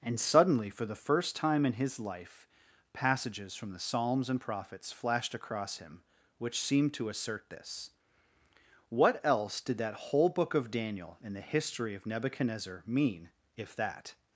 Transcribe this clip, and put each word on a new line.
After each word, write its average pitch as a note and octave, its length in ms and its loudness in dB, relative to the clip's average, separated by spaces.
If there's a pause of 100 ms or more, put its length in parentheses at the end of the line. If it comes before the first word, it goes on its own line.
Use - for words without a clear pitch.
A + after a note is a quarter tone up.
And A#2 160 -2
suddenly, D3+ 500 6
for A#2 160 -6
the G#2+ 100 -6
first D#3+ 400 0
time D3+ 300 2
in B2+ 80 2
his C3 260 -2
life, F#2 480 -10 (460)
passages A2 600 0
from G#2 160 -8
the F2+ 80 -10
psalms B2 500 0
and B2+ 120 0
prophets G2 500 -8
flashed A#2 420 0
across G#2 440 -6
him, E2 240 -16 (360)
which A#2+ 220 -4
seemed C#3+ 340 4
to A2 160 -2
assert - 400 -6
this. - 420 -12 (1000)
What C#3 340 6
else A2 380 2
did B2 160 0
that A2 160 -2
whole D3+ 360 4
book E3+ 240 0
of B2 180 0
Daniel G2+ 520 -4
and G#2 120 -6
the G2 60 -6
history A#2+ 540 -2
of G2 100 -12
Nebuchadnezzar A2 800 -2
mean G#2+ 440 0 (260)
if G#2+ 200 -10
that? - 400 -6 (200)